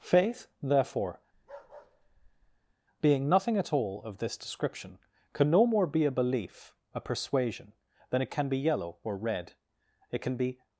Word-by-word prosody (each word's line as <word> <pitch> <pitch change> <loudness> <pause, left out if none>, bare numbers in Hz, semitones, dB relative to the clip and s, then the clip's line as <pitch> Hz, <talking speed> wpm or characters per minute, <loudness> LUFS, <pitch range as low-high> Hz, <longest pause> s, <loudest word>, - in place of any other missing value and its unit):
Faith, 210 +8 +3
therefore, 140 -1 +1 1.8
being 145 -2 +4
nothing 195 +5 +4
at 190 -4 -1
all 105 -8 0
of 110 -3 -10
this - - -4
description, - - -6 0.3
can 145 0 +3
no 200 +8 +7
more 215 -5 +3
be 160 0 +1
a 145 - +3
belief, 125 -6 -2 0.2
a - - -4
persuasion, 120 -6 -2 0.4
than 130 +1 +1
it 130 - -3
can 145 -2 -2
be 135 - +1
yellow 135 - -1
or 105 -3 -3
red. 105 -3 -4 0.6
It - - -2
can 130 0 -3
be 125 0 -2
135 Hz, 150 wpm, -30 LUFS, 120-160 Hz, 1.8 s, no